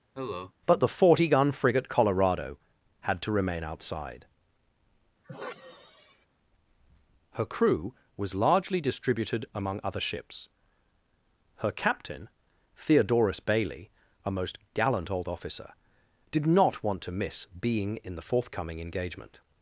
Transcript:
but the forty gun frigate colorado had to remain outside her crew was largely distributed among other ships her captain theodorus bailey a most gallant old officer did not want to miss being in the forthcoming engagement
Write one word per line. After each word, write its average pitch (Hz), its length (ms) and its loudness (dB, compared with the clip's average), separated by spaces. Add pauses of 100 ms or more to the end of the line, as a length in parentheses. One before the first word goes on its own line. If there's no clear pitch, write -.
(640)
but 175 140 4
the - 80 4
forty 170 400 6
gun 139 240 4
frigate 127 360 2
colorado 92 680 2 (440)
had 92 220 -4
to 110 100 -4
remain 92 320 0
outside 73 600 -8 (3000)
her 110 140 -2
crew 113 480 0 (220)
was 98 180 -4
largely 170 460 2
distributed 117 760 -2
among 98 280 -4
other 98 180 -4
ships - 480 -8 (1080)
her 104 160 -4
captain - 560 -6 (480)
theodorus 117 640 4
bailey 98 500 -2 (360)
a 101 60 -2
most 92 260 -4 (160)
gallant 107 360 0
old 90 180 -4
officer - 420 -10 (600)
did 151 160 0
not 165 380 4
want 98 180 -2
to 90 100 -8
miss 92 340 -6 (120)
being 110 400 -2
in 92 180 -10
the 80 60 -10
forthcoming 82 580 -4
engagement 85 600 -8 (220)